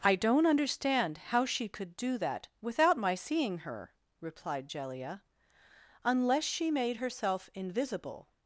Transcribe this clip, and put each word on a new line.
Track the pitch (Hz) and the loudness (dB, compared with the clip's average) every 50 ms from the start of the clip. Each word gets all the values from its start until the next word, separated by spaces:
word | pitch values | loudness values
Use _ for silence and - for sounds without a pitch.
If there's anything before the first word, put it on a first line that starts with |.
| - | 6
"I | 202 196 | 6 4
don't | 185 - 220 240 294 330 | 6 4 4 4 6 6
understand | 330 302 294 294 262 - - - 269 269 254 202 156 151 | 6 4 4 2 0 -4 -2 -2 0 0 0 0 -2 -4
how | - - - - 240 262 | -8 -8 0 0 0 0
she | 247 - - 240 | 0 -2 -4 -6
could | 202 - - 196 175 170 | -6 -6 -10 -10 -10 -8
do | - 247 254 254 | -6 -4 -4 -2
that | 220 180 143 127 - - - _ _ | -2 -2 -2 -2 -4 -8 -14 _ _
without | - 233 226 - 311 339 349 | -8 -6 2 4 4 4 4
my | 240 208 185 185 | 2 0 0 -2
seeing | 180 - - 294 330 294 214 180 165 | -2 -4 -2 0 0 0 0 -2 -4
her," | 143 160 120 104 90 - _ _ _ _ _ _ | -6 -8 -8 -8 -10 -12 _ _ _ _ _ _
replied | 165 165 160 - - 170 147 135 131 | -12 -12 -12 -10 -6 -6 -6 -6 -6
Jellia, | 143 - 151 135 131 131 131 127 139 180 196 _ _ _ _ _ _ _ _ _ - - - - - _ _ _ | -8 -8 -8 -6 -6 -8 -8 -8 -8 -10 -10 _ _ _ _ _ _ _ _ _ -20 -20 -20 -20 -20 _ _ _
"unless | 233 254 254 247 247 254 302 311 | 2 2 4 4 4 4 2 2
she | - - - 330 320 | -2 -4 -2 0 0
made | 302 277 247 240 247 | 2 2 2 0 -2
herself | 226 254 247 - - - 196 190 180 - - _ | -2 -4 -6 -4 -2 0 0 0 0 -4 -10 _
invisible." | 190 190 185 175 226 285 254 226 175 - 135 - - - _ _ _ _ | -6 -6 -2 0 -2 -2 0 -2 -6 -6 -8 -10 -12 -16 _ _ _ _